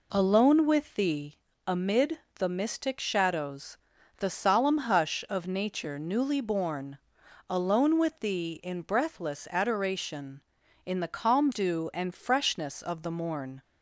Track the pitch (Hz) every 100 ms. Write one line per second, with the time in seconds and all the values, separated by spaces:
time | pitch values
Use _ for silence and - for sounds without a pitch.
0 | _ 202 190 208 262 311 302 302 - -
1 | 190 151 147 _ _ _ - 180 190 220
2 | 294 320 _ - 185 180 220 - 269 262
3 | - 214 185 170 143 139 - - _ _
4 | _ _ 190 - 196 202 277 302 254 185
5 | 156 - - 196 170 190 208 - 156 143
6 | 160 208 269 285 220 202 175 147 139 139
7 | _ _ - - - 185 180 214 294 320
8 | 320 _ 214 185 165 160 180 180 - 214
9 | 311 - 165 143 - 175 214 214 196 185
10 | - 147 139 139 _ _ _ _ - 185
11 | 170 - 226 262 294 240 185 165 160 -
12 | 180 - - 269 - - 147 - - 170
13 | 170 170 165 156 131 131 _ _